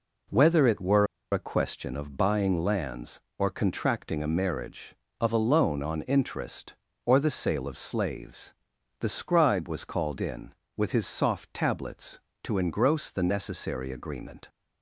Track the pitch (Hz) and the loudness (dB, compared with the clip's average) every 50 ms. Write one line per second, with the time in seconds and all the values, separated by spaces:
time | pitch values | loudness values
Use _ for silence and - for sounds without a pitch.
0 | _ _ _ _ _ _ 82 107 139 165 165 165 139 123 104 - 92 90 104 104 | _ _ _ _ _ _ 4 6 6 6 8 6 6 6 4 2 2 4 6 6
1 | 104 101 _ _ _ _ 101 90 _ - - 80 71 - - - - 71 64 71 | 6 4 _ _ _ _ -4 -2 _ -2 0 0 0 0 -4 -8 -6 -6 -4 -4
2 | 73 73 69 - 101 101 107 107 98 95 92 82 82 98 104 95 76 65 60 60 | -6 -6 -2 0 0 2 2 2 2 2 2 2 2 0 0 -2 -2 -4 -6 -8
3 | 60 - - - _ _ _ - 98 95 - - 110 95 87 - - 139 120 107 | -10 -12 -14 -18 _ _ _ -2 -2 0 0 2 0 0 0 0 0 0 0 0
4 | - - - 73 76 76 80 90 95 92 76 64 60 57 - - - - - _ | -2 -4 -2 -2 0 0 0 2 0 0 -2 -2 -6 -8 -12 -16 -20 -20 -20 _
5 | _ _ _ _ 117 110 113 113 110 117 139 160 - 85 73 71 71 78 80 80 | _ _ _ _ -2 0 2 2 2 2 2 4 2 2 0 -2 -2 -2 -2 -4
6 | 73 - 139 139 - - - 71 62 - - - - - - _ _ _ _ _ | -2 2 2 2 2 0 -4 -8 -8 -8 -10 -14 -16 -18 -20 _ _ _ _ _
7 | _ - 127 139 139 156 - - - 104 80 71 65 69 65 - - - - 113 | _ 2 2 4 4 0 -2 0 -2 0 0 0 -2 -6 -8 -8 -10 -4 -2 -2
8 | 101 82 65 58 57 55 - - - - _ _ _ _ _ _ _ _ _ _ | -2 -2 -2 -6 -10 -14 -14 -16 -18 -18 _ _ _ _ _ _ _ _ _ _
9 | - 104 - - - - 175 170 156 131 107 92 80 82 80 76 - - - 90 | -4 -2 -2 -4 -4 0 4 4 4 4 2 0 -2 -4 -6 -6 -6 -4 -2 0
10 | 80 76 73 - 98 78 62 57 57 64 - _ _ _ _ - 107 - - 117 | 0 0 -2 -2 -4 -4 -4 -6 -10 -14 -18 _ _ _ _ -2 -2 2 2 0
11 | 101 - - - 143 120 101 92 - _ _ - 165 139 107 80 69 60 57 _ | 0 0 -2 0 0 0 0 -2 -6 _ _ -2 -2 -2 0 -2 -6 -10 -8 _
12 | - - - - _ _ _ _ - - 110 95 90 85 80 101 117 139 160 147 | -14 -14 -14 -16 _ _ _ _ -4 -2 0 2 2 0 2 2 2 2 2 0
13 | - - - 98 90 90 101 101 - - 90 - - 82 69 65 65 65 65 60 | -4 -6 -2 0 0 2 0 0 -2 -6 -8 -6 -4 -4 -4 -4 -4 -6 -6 -8
14 | - 80 71 60 57 - 55 - - - _ _ _ _ _ _ | -6 -8 -8 -8 -8 -12 -14 -16 -20 -20 _ _ _ _ _ _